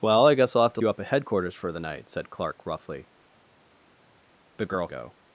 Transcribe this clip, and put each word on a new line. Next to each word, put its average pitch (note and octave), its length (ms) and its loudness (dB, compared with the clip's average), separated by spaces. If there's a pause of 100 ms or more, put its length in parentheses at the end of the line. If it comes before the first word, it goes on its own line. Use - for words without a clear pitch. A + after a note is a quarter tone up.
"Well, A2 240 6
I D3 80 8
guess C3 220 2
I'll A#2+ 80 6
have A#2 100 2
to A2 80 -4
you A2 100 2
up G2+ 100 -4
at G2 60 -8
Headquarters G2 480 -2
for - 180 -8
the E2 80 -10
night," D#2 300 -10
said - 220 -10
Clark - 340 -8
roughly. D#2 400 -10 (1500)
"The A2 80 -4
girl F2+ 240 -4
go." B1 300 -14 (180)